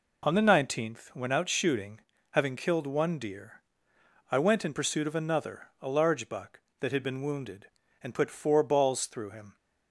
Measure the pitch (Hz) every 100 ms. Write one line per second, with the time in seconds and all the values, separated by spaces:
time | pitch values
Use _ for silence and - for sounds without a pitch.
0 | _ _ 147 185 214 175 131 - 113 113
1 | - 139 123 139 175 - 180 120 101 110
2 | _ _ _ 156 143 127 - 165 143 143
3 | 165 160 113 98 104 - _ _ _ _
4 | _ _ _ 131 175 220 170 139 139 156
5 | 151 160 156 160 104 101 - _ 139 143
6 | 165 147 113 101 92 - _ _ 131 139
7 | 131 131 143 143 123 95 - _ _ _
8 | 127 - 143 - 156 151 127 143 135 127
9 | - 127 104 107 104 _ _ _ _